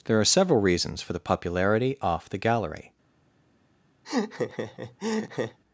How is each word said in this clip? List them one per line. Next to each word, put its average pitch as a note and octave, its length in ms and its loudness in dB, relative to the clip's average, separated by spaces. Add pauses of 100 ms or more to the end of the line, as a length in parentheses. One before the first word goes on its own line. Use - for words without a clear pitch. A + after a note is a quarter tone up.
There A2 140 4
are G#2 60 4
several F3+ 340 4
reasons F#2 420 2
for - 120 -10
the E2+ 60 -6
popularity G2 800 0
off E2+ 280 -2
the G2+ 100 -8
gallery. A2 520 -2 (2750)